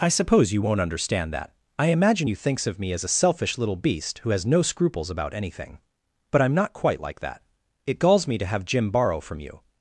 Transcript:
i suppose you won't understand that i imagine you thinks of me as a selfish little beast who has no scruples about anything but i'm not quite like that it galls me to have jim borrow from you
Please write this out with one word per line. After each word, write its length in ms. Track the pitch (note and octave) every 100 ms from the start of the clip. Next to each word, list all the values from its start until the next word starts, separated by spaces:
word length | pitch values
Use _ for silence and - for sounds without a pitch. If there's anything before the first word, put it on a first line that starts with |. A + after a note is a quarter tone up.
i 60 | F3
suppose 420 | - F#3 A3+ G2+
you 120 | G#2
won't 180 | G#2 G2+
understand 540 | F2 D#2+ - G2+ D#2
that 180 | D2 D2 _ _ -
i 100 | D#3+
imagine 420 | E3 G3+ G#3 C#3
you 80 |
thinks 320 | G2+ C#3+ C3 A#2
of 120 | F#2+
me 140 | F#2+
as 100 | F2
a 60 | F2+
selfish 480 | - F#3 E3+ - -
little 180 | A2
beast 440 | F#2 D3 E2 - -
who 100 | A#2
has 160 | G2+
no 160 | F#2 E3+
scruples 480 | - - F3 E2+ D#2+
about 240 | D#2+ D2+
anything 460 | G#2 F#2+ - D#2 - _ _ _ _ _
but 120 | C#3+
i'm 100 | C3
not 220 | D#3 G#3
quite 260 | - D#3 E2+
like 200 | C#2+ -
that 200 | C2+ - _ _ _ _ -
it 100 | C3
galls 300 | E3+ G3+ D#3
me 100 | A2
to 80 |
have 180 | F#2+ G#2+
jim 280 | F2+ B2+ G#2+
borrow 300 | A#2+ A#2 D#2
from 180 | - D2+
you 220 | C#2+ - _ _